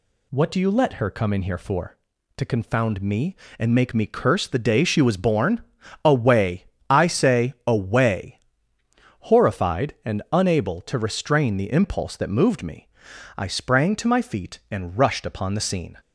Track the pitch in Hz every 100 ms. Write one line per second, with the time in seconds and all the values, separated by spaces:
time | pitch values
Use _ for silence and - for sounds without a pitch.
0 | _ _ _ 127 143 180 190 214 262 -
1 | 101 - 107 101 92 87 - 92 82 _
2 | _ _ _ - 131 123 - 113 113 98
3 | 98 104 165 - - - 120 120 123 113
4 | 104 - 123 185 - 127 113 110 170 -
5 | 123 92 113 107 143 233 - _ - -
6 | 151 131 117 117 95 90 _ _ _ 143
7 | 170 - 139 123 123 - - 113 92 120
8 | 127 87 - _ _ _ _ _ _ _
9 | _ _ - 233 160 - 92 85 147 -
10 | - 104 - 170 185 160 98 87 - 127
11 | 107 - - 147 135 95 98 143 202 -
12 | - - 82 104 220 202 85 - _ _
13 | - - - - 98 - - 127 165 214
14 | 233 247 240 104 87 - _ 101 87 92
15 | 131 - 90 - 95 104 - 92 82 -
16 | _